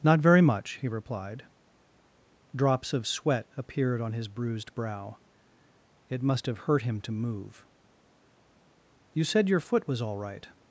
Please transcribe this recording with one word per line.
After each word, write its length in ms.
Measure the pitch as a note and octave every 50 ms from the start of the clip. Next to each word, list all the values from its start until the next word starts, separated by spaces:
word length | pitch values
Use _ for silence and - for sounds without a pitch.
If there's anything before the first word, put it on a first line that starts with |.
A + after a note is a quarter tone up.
| D3
"Not 160 | D#3 D#3+ D#3+
very 220 | D3 E3+ F3 F3+
much," 360 | F3+ D3 A2 G2+ - - - -
he 60 | -
replied. 560 | B2 A2 A2 - - - G2 F#2+ G2 G#2+ B2+ - - _ _ _ _ _ _ _ _ _ _ _ _ _ _ _ _ _ _ _ _ -
Drops 380 | B2+ C3+ C#3 C3 B2+ - - -
of 140 | C3 A2
sweat 400 | - - - - D#3 C3+ A#2 - _ _
appeared 460 | - B2 - - C#3+ C3+ B2+ B2 A2+
on 120 | A2+ A2+ A2
his 140 | A#2 A2+
bruised 460 | G2+ G#2 A#2+ A#2+ A#2 A2+ A2 G#2+ - _
brow. 440 | B2 A#2 A2 G#2 G2+ G2+ G#2 A#2 - _ _ _ _ _ _ _ _ _ _ _ _ _ _ _ _ _ _
It 140 | B2+ B2+ B2+
must 220 | C#3 C3+ A#2+ -
have 120 | C3 A#2 -
hurt 220 | - - D3 C#3 A2
him 160 | B2 A2 G#2
to 100 | - -
move. 560 | A2 G#2+ A#2 A#2+ A2 G2+ G2 G2+ - - - _ _ _ _ _ _ _ _ _ _ _ _ _ _ _ _ _ _ _ _ _ _ _ _ _ _ _ _ _ _
"You 100 | D#3 D#3+
said 240 | - - G#3+ G#3
your 120 | F#3+ G3 E3+
foot 280 | - - A#3+ A#3 -
was 140 | - C3 A2+
all 160 | A#2+ G#2+ G2+
right." 300 | G2+ G#2 G2+ G2 - - - - _ _ _